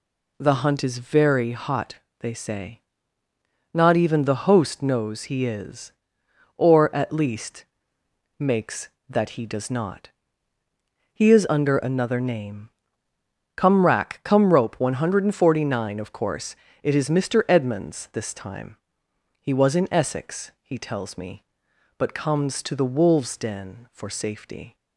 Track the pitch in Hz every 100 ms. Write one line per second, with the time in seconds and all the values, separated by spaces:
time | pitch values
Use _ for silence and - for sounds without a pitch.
0 | _ _ _ _ 143 131 147 143 131 123
1 | 123 151 151 135 117 120 - 131 - -
2 | _ _ 117 113 - 101 95 117 _ _
3 | _ _ _ _ _ _ _ 165 170 170
4 | 170 156 139 131 - 196 139 - 139 123
5 | 107 107 - 135 123 107 - 113 - _
6 | _ _ _ _ _ - 170 160 151 147
7 | - 156 147 110 - - _ _ _ _
8 | _ _ _ _ 143 113 107 - - _
9 | _ 123 107 - 110 107 - 127 101 -
10 | - _ _ _ _ _ _ _ _ _
11 | _ _ 220 220 185 147 143 135 127 131
12 | 120 123 127 113 104 104 110 _ _ _
13 | _ _ _ _ _ - 185 196 175 113
14 | - - - 208 202 160 113 - 127 127
15 | 165 196 196 - 170 160 147 123 110 104
16 | 107 - 101 78 - - _ _ 147 143
17 | 135 170 - 226 - 180 127 101 82 -
18 | - 113 - - 101 98 101 107 _ _
19 | _ _ _ _ - 131 135 170 185 170
20 | 143 - - - - _ _ 131 - 107
21 | 92 - 92 101 _ _ _ _ _ _
22 | 127 - 156 147 143 - - 135 131 131
23 | 170 160 120 - 113 98 98 117 120 _
24 | 101 - 107 107 - - 113 _ _